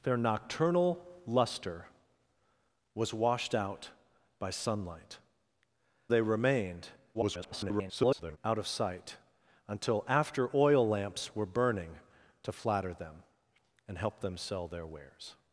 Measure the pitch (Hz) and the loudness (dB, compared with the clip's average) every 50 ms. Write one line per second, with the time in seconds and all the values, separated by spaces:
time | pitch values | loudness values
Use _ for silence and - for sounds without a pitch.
0 | - 131 127 120 117 117 107 107 - - - - 160 170 175 180 175 180 170 175 | 2 2 2 4 4 2 2 0 -2 -8 0 2 2 4 6 4 4 4 2 -2
1 | - - - - - 113 117 127 120 - - - - 92 85 85 - - - _ | -8 -18 -20 -14 -8 2 4 4 4 4 0 -8 -8 -8 -8 -8 -14 -18 -20 _
2 | _ _ _ _ _ _ _ _ _ _ _ _ _ _ _ _ _ _ _ 110 | _ _ _ _ _ _ _ _ _ _ _ _ _ _ _ _ _ _ _ -2
3 | 113 - - 110 113 120 123 117 - - - 110 101 98 101 - - - - _ | -2 -2 0 2 2 2 2 2 -2 -2 -2 -2 -2 -2 -6 -10 -14 -18 -18 _
4 | _ _ _ _ _ _ _ _ 101 95 92 - - 117 110 104 95 87 85 80 | _ _ _ _ _ _ _ _ -6 -6 -6 -4 -2 -2 -2 -2 -4 -8 -10 -14
5 | - - - - _ _ _ _ _ _ _ _ _ _ _ _ _ _ _ _ | -16 -20 -20 -20 _ _ _ _ _ _ _ _ _ _ _ _ _ _ _ _
6 | _ - 117 117 113 110 110 110 117 131 139 123 101 90 87 87 90 - - - | _ 4 4 4 6 4 2 4 4 4 2 2 0 -2 -6 -10 -14 -16 -20 -20
7 | _ _ _ 113 117 104 - 90 87 - - - 104 95 101 104 98 92 - - | _ _ _ 0 0 0 0 -2 -10 -10 -8 -6 -4 0 0 -2 -2 -4 -2 2
8 | 120 123 139 - - 80 76 - - 110 113 107 101 - - - 113 95 90 90 | 2 2 2 2 -4 -10 -10 -4 -2 -2 0 0 -2 -4 -4 -2 -2 -4 -4 -8
9 | - - - - _ _ _ _ _ _ _ _ _ - 104 104 - - 113 104 | -12 -16 -18 -18 _ _ _ _ _ _ _ _ _ -8 -8 -4 0 0 0 0
10 | - - 127 147 151 - - 139 123 123 - 139 143 147 147 135 117 107 107 101 | 2 2 2 2 2 2 0 0 0 2 4 6 6 8 8 6 6 4 2 0
11 | 98 101 92 - - - - 107 107 92 92 117 123 123 110 95 85 82 82 - | -2 -4 -6 -8 -10 -6 -4 -4 -4 -2 0 2 2 2 2 -2 -4 -8 -12 -16
12 | - _ _ - - _ _ _ - - - - - 117 104 98 92 92 85 - | -20 _ _ -20 -20 _ _ _ -10 -10 -10 -4 -2 0 0 0 -2 -4 -8 -8
13 | 87 80 76 80 - _ _ _ _ _ _ _ _ _ _ _ _ - 98 82 | -12 -14 -14 -18 -20 _ _ _ _ _ _ _ _ _ _ _ _ -14 -8 -4
14 | 107 107 - - - 95 92 90 - - 104 92 87 80 87 85 82 80 80 73 | -4 -4 -4 -2 -6 -6 -4 -6 -6 -6 -6 -6 -6 -6 -8 -10 -10 -10 -12 -14
15 | 69 67 _ _ - - - _ _ _ | -16 -20 _ _ -18 -18 -18 _ _ _